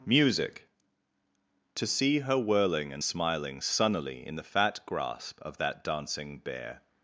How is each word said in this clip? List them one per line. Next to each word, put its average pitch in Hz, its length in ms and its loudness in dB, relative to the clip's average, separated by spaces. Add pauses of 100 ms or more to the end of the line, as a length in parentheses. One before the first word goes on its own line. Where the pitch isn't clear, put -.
Music! 117 600 2 (1080)
To - 100 -4
see 143 340 2
her 135 180 2
whirling 98 540 4
and 71 140 -6
smiling 76 600 -2
sunnily 73 640 0
in 76 100 -8
the 78 80 -8
fat 104 420 0
grasp 67 560 -6
of 76 160 -10
that - 280 -4
dancing 73 560 -6
bear! 64 420 -10 (220)